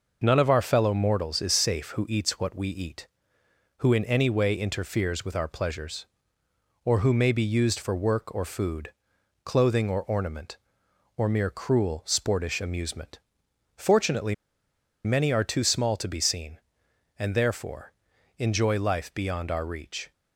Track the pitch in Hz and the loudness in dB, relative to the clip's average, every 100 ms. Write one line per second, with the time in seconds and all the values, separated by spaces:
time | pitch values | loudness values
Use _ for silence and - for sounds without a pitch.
0 | _ _ 113 135 135 127 - 123 110 101 | _ _ 2 4 6 4 4 4 4 2
1 | 101 104 80 - 98 - - 82 - - | 2 2 -2 -4 0 0 0 -2 -4 -6
2 | 107 110 - - 98 92 98 95 87 - | -2 -2 -2 -4 -6 -4 -6 -6 -10 -10
3 | - _ _ _ _ _ _ _ 131 113 | -20 _ _ _ _ _ _ _ 2 2
4 | 104 123 131 107 101 104 101 - 90 110 | 2 2 4 4 2 2 -2 -4 -2 0
5 | 92 85 95 87 80 - 87 80 78 - | 0 -2 -4 -4 -6 -4 -4 -4 -10 -12
6 | - _ _ _ _ _ _ _ - 113 | -16 _ _ _ _ _ _ _ 0 2
7 | 131 120 123 120 110 113 117 - - 92 | 4 4 4 2 2 2 2 0 -4 -2
8 | 107 110 - 104 90 - 92 80 76 _ | 0 0 -2 -6 -6 -2 -2 -4 -10 _
9 | _ _ _ _ - 135 127 117 107 95 | _ _ _ _ -2 2 4 2 0 -2
10 | - 104 92 76 82 - _ _ _ _ | 0 -2 -2 -6 -12 -20 _ _ _ _
11 | _ - 110 107 98 - - 127 95 78 | _ -2 0 2 0 -4 0 2 2 -2
12 | - - - 98 85 - 90 90 82 - | -4 -2 0 0 0 -4 -4 -4 -4 -8
13 | 80 - _ _ _ _ _ - - 214 | -14 -18 _ _ _ _ _ -4 4 4
14 | - 127 104 104 _ _ _ _ _ _ | 4 -2 -2 -6 _ _ _ _ _ _
15 | 107 131 147 117 110 - 117 - 120 107 | 0 2 2 0 0 0 0 0 -2 -2
16 | 98 85 - 110 78 80 _ _ _ _ | -6 -2 -2 -2 -8 -16 _ _ _ _
17 | _ _ 101 101 120 - - 76 - _ | _ _ -2 2 0 -2 -10 -12 -14 _
18 | _ _ _ _ 117 104 110 104 101 90 | _ _ _ _ -2 2 2 2 0 0
19 | - - 95 87 85 82 82 85 - - | -4 -6 -4 -4 -4 -4 -4 -8 -10 -12
20 | - _ _ | -14 _ _